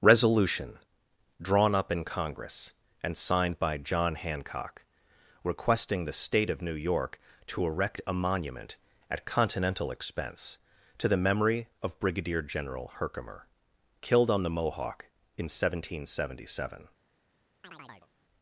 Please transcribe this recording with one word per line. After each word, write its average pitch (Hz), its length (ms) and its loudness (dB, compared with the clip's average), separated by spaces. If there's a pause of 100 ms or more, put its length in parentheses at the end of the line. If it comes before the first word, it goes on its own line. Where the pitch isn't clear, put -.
Resolution 110 760 6 (600)
drawn 101 360 4
up 98 160 0
in 85 120 -2
Congress, - 720 -8 (300)
and 82 120 -4
signed 90 440 2
by 78 180 -2
John 85 380 -2
Hancock, - 680 -8 (600)
requesting 92 640 0
the 76 80 -2
state 107 360 2
of 80 100 -2
New 85 140 -4
York 76 460 -2 (280)
to - 180 -2
erect 85 420 -2
a 95 60 -2
monument, 90 640 -4 (340)
at - 140 -6
continental 92 680 0
expense, - 680 -6 (400)
to - 100 -2
the 101 100 4
memory 107 500 2 (160)
of - 160 -6
Brigadier 85 420 -2
General 69 540 -8
Herkimer, 57 500 -8 (560)
killed 120 300 4
on 101 100 4
the 87 80 0
Mohawk 78 560 -4 (320)
in 85 100 -6
seventeen 82 600 -2
seventy 65 440 -4
seven. - 360 -4 (1500)